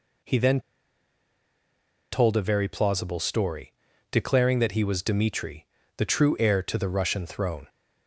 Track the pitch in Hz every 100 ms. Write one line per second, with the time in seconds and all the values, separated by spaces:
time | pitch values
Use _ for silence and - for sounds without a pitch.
0 | _ _ - 123 127 135 - _ _ _
1 | _ _ _ _ _ _ _ _ _ _
2 | _ - 117 107 95 104 98 - 104 98
3 | 92 87 - 113 95 78 - _ _ _
4 | _ 117 - 131 127 127 113 104 101 92
5 | - 101 110 - 82 78 _ _ _ -
6 | 107 - 147 - 110 98 - 104 95 95
7 | 92 101 87 - 95 78 67 _ _ _